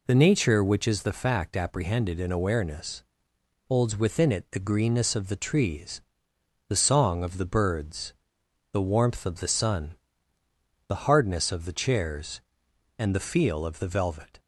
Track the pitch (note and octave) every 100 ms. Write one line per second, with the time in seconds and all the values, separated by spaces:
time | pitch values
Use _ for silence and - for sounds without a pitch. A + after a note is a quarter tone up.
0 | - B2+ E3 G3+ - G#2+ G2 G#2 - G#2
1 | G#2+ - B2+ A2+ F2 G2 F2 F#2 F2 A#2
2 | G2+ E2 F2+ F2+ F#2 A#2 F2 D2+ - -
3 | _ _ _ _ _ _ _ B2+ A#2+ G#2
4 | A2 - D#3+ F#2 - G2 F#2+ G#2 A2+ A#2+
5 | A#2 A2+ F#2+ G2+ - D#3 G#2+ D2+ F2 -
6 | _ _ _ _ _ _ _ G2+ - C#3+
7 | A#2+ F2 F2 F#2 F2+ A2 G2 E2 D2+ -
8 | - _ _ _ _ _ _ G2+ F#2+ G#2+
9 | A#2+ - - E2+ - - A2+ F#2+ D2+ F2
10 | _ _ _ _ _ _ _ _ _ G2
11 | - D3+ G#2+ E2+ - F2+ E2+ - - A#2+
12 | D#2+ D2+ D#2+ - _ _ _ _ _ -
13 | G#2+ F#2+ - F3 C#3 D#2 E2 D#2+ F#2+ G2+
14 | F2+ D#2 - -